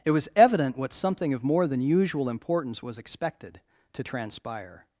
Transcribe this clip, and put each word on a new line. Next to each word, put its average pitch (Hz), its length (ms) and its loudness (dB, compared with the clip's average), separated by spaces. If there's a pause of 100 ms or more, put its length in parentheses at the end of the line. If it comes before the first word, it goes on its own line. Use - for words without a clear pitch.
It 156 80 2
was 151 240 0
evident 196 420 6
what 131 160 -4
something 185 380 -2
of 120 120 -2
more 160 240 2
than 135 140 -2
usual 156 460 2
importance 123 540 -4
was 120 160 -12
expected - 640 -10 (320)
to 131 100 -8
transpire. 107 800 -10 (160)